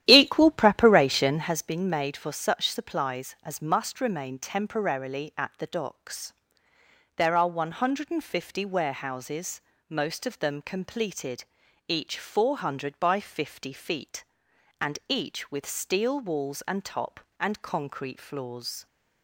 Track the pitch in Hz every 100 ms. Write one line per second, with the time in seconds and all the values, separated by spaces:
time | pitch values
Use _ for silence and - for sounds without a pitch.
0 | - 269 277 - 311 - 214 - 233 190
1 | 139 - 139 151 - 165 - 165 190 156
2 | 139 - 156 139 - 185 - - - 175
3 | 135 127 127 - - - 156 190 - -
4 | 254 170 131 131 - 202 208 226 196 135
5 | 131 135 151 - 139 _ 156 180 135 -
6 | - - - _ _ _ _ _ _ _
7 | _ - 165 170 175 165 160 - 254 277
8 | 294 339 - 175 - - 202 185 151 135
9 | 139 127 - 151 180 - _ _ _ 156
10 | 151 - 254 - 151 147 - 185 185 233
11 | 214 - 139 123 - _ _ _ - 160
12 | - - - 208 240 294 175 139 143 _
13 | 175 202 - - 143 - 135 - - 165
14 | - - - _ _ _ _ _ 151 147
15 | - 262 160 - - 143 - - - 196
16 | 233 285 202 151 139 143 - 196 - -
17 | 120 - _ _ 185 208 - 165 143 -
18 | 135 127 - 143 123 120 120 - - _
19 | _ _